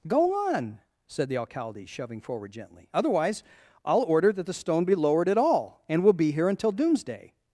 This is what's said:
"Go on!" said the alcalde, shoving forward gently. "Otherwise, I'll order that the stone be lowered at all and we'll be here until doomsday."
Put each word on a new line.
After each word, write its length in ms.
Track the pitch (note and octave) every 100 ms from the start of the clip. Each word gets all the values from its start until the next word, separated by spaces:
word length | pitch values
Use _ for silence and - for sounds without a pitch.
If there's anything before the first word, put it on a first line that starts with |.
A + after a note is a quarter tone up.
| D#3+
"Go 260 | B3+ F4 G4 G4+
on!" 260 | C4 A2+ G#2+ _ _ _
said 220 | - C3+
the 80 | B2+
alcalde, 480 | A#2 C#3 A2+ G#2
shoving 360 | F#2+ - A#2+ A2+
forward 300 | - A#2+ G2+
gently. 380 | G#2+ F#2 F2 _
"Otherwise, 500 | E3 D4 F3+ E3 G#3+ _ - _ _
I'll 200 | - F#3
order 280 | A3+ D#3+ F#3+
that 120 | F#3+
the 80 | F3+
stone 320 | F3+ - E3
be 100 | F3+
lowered 340 | F#3+ D3+ D#3 F3
at 80 | G3+
all 460 | D4+ A3 G#2 - -
and 140 | D#3+
we'll 100 | G3
be 180 | F3+ D#3
here 180 | D3 F3
until 220 | G3 A3
doomsday." 640 | G3 D#4+ C#4 C3+ G#2 F2+ _ _